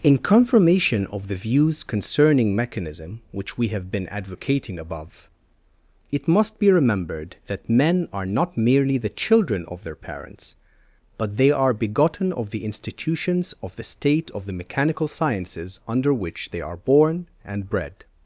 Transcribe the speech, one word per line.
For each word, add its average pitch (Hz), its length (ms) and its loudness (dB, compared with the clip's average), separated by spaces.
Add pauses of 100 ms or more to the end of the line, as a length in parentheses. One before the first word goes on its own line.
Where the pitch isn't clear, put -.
In 143 140 6
confirmation 185 920 4
of 98 160 -8
the 98 80 -2
views 139 480 0
concerning 120 720 2
mechanism 87 760 -6
which - 260 -8
we 120 120 0
have 95 240 -4
been 92 160 -2
advocating 98 720 -4
above, 80 500 -12 (840)
it - 160 -2
must 202 300 2
be 202 140 4
remembered 95 760 0
that - 240 -6
men 160 420 2
are 98 140 -4
not 123 320 -2
merely 135 400 2
the 110 160 -4
children 135 540 0
of 87 160 -10
their 82 120 -8
parents, - 600 -12 (640)
but 104 180 -2
they 135 140 6
are 135 240 2
begotten 139 580 0
of 107 160 -6
the 101 160 -6
institutions - 960 -2
of - 140 -10
the 113 80 -10
state - 480 -2
of 98 160 -8
the 98 60 -6
mechanical 143 540 -2
sciences 92 800 -4
under 131 240 0
which 101 380 -4
they 87 120 -6
are 80 160 -8
born 156 500 2 (180)
and 101 240 -6
bred. 87 360 -4 (200)